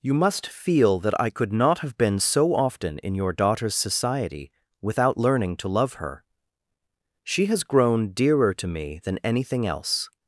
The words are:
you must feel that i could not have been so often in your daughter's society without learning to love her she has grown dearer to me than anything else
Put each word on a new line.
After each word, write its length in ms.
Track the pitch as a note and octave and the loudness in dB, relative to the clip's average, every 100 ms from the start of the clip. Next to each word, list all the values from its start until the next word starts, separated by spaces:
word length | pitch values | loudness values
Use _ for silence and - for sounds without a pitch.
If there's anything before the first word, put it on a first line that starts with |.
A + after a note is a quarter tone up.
you 120 | C3+ | 0
must 320 | D3 F#3+ - - | 2 2 0 -10
feel 520 | - - D#3+ A2 F#2 | -8 0 4 6 4
that 180 | G#2 - | 0 0
i 80 | A2+ | -2
could 240 | - A2 | -2 -2
not 260 | A2 C3+ E3+ | 2 2 2
have 160 | D3 | -4
been 240 | - A2 G2 | 0 2 2
so 360 | - C#3+ D#3+ | 2 2 2
often 420 | A#2+ C3 - F2 D2 | 2 0 -2 -8 -6
in 140 | G2 | -4
your 200 | F#2+ F#2+ | -2 -2
daughter's 420 | F2 G2+ G#2+ A2+ | 2 2 2 -2
society 760 | - G2+ - B2 C3+ F2+ D2 C#2+ _ _ _ | -4 -4 -2 -2 -2 -6 -8 -14 _ _ _
without 340 | G2+ A2 B2+ | -4 2 2
learning 420 | - A#2+ C3+ F#2 F2 | 2 2 2 0 -4
to 100 | F#2+ | -2
love 260 | G2+ C3 | 0 0
her 300 | - D2 C2+ _ _ _ _ _ _ _ _ _ _ | -4 -10 -10 _ _ _ _ _ _ _ _ _ _
she 220 | - - | -8 -2
has 180 | G3+ A3 | 0 -2
grown 460 | - C#3 A#2+ A2+ G#2+ | 2 4 4 2 -2
dearer 400 | F#2 C3+ D3+ A2 | 0 2 4 2
to 120 | F#2 F2+ | 0 -6
me 320 | E2 D2 D#2 | -6 -8 -8
than 160 | - F#2+ | -6 -4
anything 420 | A2+ A#2+ B2+ B2+ G#2+ | -2 -2 -2 -2 -2
else 420 | D2 - - - _ | -4 -4 -6 -8 _